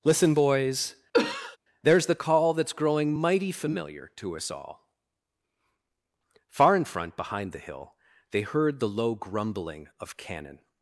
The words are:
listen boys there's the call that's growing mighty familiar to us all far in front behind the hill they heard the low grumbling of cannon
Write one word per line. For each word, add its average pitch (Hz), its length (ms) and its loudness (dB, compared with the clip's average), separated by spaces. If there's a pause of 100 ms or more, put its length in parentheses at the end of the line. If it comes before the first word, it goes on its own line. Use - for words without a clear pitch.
listen 156 300 4
boys 135 600 2 (880)
there's 160 240 6
the 165 100 2
call 160 380 4
that's 160 180 0
growing 151 420 0
mighty 180 380 0
familiar 76 680 -6
to 87 200 -8
us - 140 -8
all 73 380 -14 (1600)
far 175 300 4
in 170 80 0
front 85 340 -8
behind 101 360 -6
the - 60 -12
hill 69 380 -14 (360)
they 104 100 0
heard 151 380 -2
the 110 80 0
low 113 260 -2
grumbling 95 760 -6 (120)
of - 160 -14
cannon 73 480 -14 (160)